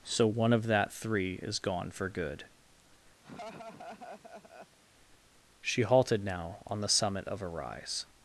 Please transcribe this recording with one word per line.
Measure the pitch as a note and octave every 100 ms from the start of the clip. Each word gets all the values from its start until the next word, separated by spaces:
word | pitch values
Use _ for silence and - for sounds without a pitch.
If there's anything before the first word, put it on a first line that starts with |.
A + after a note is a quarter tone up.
So | - - A2
one | A2+ A#2
of | A#2 A2
that | G#2+ -
three | - A2+ G#2+ F#2 -
is | - G#2+
gone | G2+ F2+ F#2
for | - F#2+
good!" | G2 D#2 D2 - - - - - - - - - - A3 F3+ A3+ G3 E3 G#3+ D#3+ - - G#3 - A2+ - _ _ - - - - - _ -
She | - -
halted | G#2+ B2+ B2+ A2
now | G2+ F2+ E2+ G2+ -
on | G#2
the | G#2
summit | - G#2+ F#2+ -
of | G2+
a | F#2
rise. | E2 B1+ G#1+ - - - -